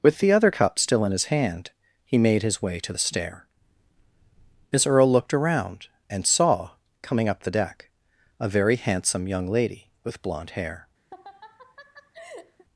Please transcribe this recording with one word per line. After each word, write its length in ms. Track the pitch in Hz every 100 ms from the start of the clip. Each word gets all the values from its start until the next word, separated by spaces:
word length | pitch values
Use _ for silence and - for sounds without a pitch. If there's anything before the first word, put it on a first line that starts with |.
With 140 | 151 -
the 140 | 196
other 180 | 208 214
cup 320 | - 98 -
still 260 | - 117
in 80 | 101
his 120 | 95
hand, 460 | - 147 117 85 - _ _ _
he 140 | _ 123
made 240 | 113 107
his 200 | 110 -
way 160 | 98 87
to 120 | -
the 80 | 95
stair. 500 | - 92 85 - _ _ _ _ _ _ _ _ _ _ - _ _
Miss 140 | 135 143
Earle 260 | 135 131
looked 200 | 127 -
around 560 | 143 160 156 92 - - _ _
and 160 | 98 -
saw, 460 | - 170 90 92 _ _ _
coming 280 | - 120 110
up 140 | 95
the 80 | -
deck, 380 | 104 92 - - _ _ _ _ _
a 100 | 110
very 280 | 101 101 120
handsome 500 | - 92 - 95 92
young 220 | 92 90
lady 440 | 113 113 98 _ _
with 180 | 117 -
blonde 300 | 95 80 82
hair. 360 | - 82 85 - _ _ 370 392 392 440 _ 508 554 554 554 554 640 659 587 - _ 370